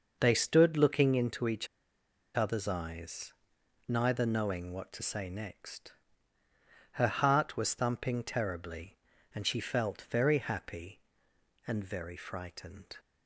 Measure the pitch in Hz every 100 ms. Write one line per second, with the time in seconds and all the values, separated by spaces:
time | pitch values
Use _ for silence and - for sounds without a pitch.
0 | _ _ 123 113 - 160 165 156 147 -
1 | 135 131 120 - 117 113 - _ _ _
2 | _ _ _ - 107 110 98 90 82 82
3 | 78 - - _ _ _ _ _ - 120
4 | 123 123 117 113 104 90 87 90 - -
5 | - 107 95 95 104 - - - - -
6 | _ _ _ _ _ _ _ - - -
7 | 120 - 139 143 147 - 110 - 120 123
8 | 135 120 113 123 104 87 87 82 95 _
9 | _ _ _ 110 98 120 - 123 107 -
10 | - 120 139 156 - 101 - 87 87 -
11 | _ _ _ _ _ _ - 107 95 95
12 | 85 87 - 92 90 - 87 92 - -
13 | _ _